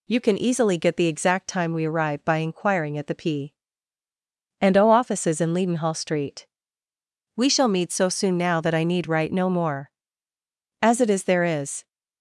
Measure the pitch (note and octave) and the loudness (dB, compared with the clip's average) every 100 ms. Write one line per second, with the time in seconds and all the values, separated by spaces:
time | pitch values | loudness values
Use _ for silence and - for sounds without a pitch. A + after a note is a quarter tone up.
0 | _ A#3+ A3+ G3+ A#3 B3+ A3 E3+ F3 E3 | _ 0 0 0 0 2 0 2 0 0
1 | E3+ D3+ - F#3 - F#3+ E3+ E3 D#3+ D#3+ | -2 0 -2 -2 -4 -4 -2 -2 -2 -2
2 | D#3 D3 - D#3+ D#3+ - G#3 F#3+ D3+ D3 | -2 -2 -2 -2 -2 -2 -2 0 -2 -6
3 | C#3+ E3 F3 D3 C#3+ _ _ _ _ _ | -6 -6 -4 -4 -8 _ _ _ _ _
4 | _ _ _ _ _ _ G3 G3 A3 A3+ | _ _ _ _ _ _ 4 6 6 4
5 | B3+ G3+ F3 D#3+ E3 F3 F#3+ E3+ E3 D#3+ | 2 -2 -2 0 0 0 -2 -2 -2 -4
6 | - D3+ C#3 - - _ _ _ _ _ | -4 -4 -4 -10 -20 _ _ _ _ _
7 | _ _ _ - C4+ - B3+ F#3 E3+ - | _ _ _ -2 0 2 2 2 -2 -2
8 | F#3 - G3 F3 F3 E3 D#3+ D#3+ E3 F3+ | -2 0 -2 0 0 0 0 0 0 -2
9 | D#3+ D#3+ D#3+ F#3 F#3 F3+ E3 C#3 C#3+ _ | -2 -2 -2 -2 0 0 -2 -6 -12 _
10 | _ _ _ _ _ _ _ _ A3 A#3+ | _ _ _ _ _ _ _ _ 0 2
11 | A#3 G3 - F3+ F3 D3+ C#3 - _ _ | 2 0 0 0 0 -2 -6 -12 _ _
12 | _ _ | _ _